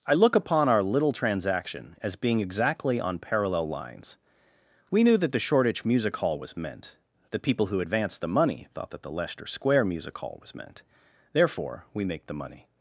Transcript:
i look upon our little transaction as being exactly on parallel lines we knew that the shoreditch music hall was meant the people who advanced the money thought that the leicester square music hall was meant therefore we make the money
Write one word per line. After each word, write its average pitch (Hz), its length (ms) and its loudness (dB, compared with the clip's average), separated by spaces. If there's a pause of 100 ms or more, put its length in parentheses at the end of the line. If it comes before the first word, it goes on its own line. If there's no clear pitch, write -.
i 147 120 4
look 226 200 6
upon 156 320 4
our 113 140 6
little 135 300 2
transaction 92 880 -2
as 98 140 -4
being 117 240 0
exactly 117 600 -2
on 90 200 -4
parallel 92 480 0
lines 67 500 -10 (720)
we 214 140 4
knew 233 140 8
that 175 140 0
the 120 60 -2
shoreditch 123 480 2
music 113 320 2
hall 80 220 -2
was - 180 -12
meant 73 400 -10 (360)
the 107 80 -4
people 110 260 0
who 95 160 -2
advanced 92 420 -2
the 82 80 -4
money 104 460 0
thought - 160 -10
that - 100 -14
the 71 100 -12
leicester 82 360 -8
square 135 380 2
music 80 300 -4
hall - 240 -10
was - 140 -20
meant - 300 -16 (500)
therefore 95 520 0 (100)
we 104 100 -2
make 82 220 -6
the 78 80 -10
money 65 320 -12 (140)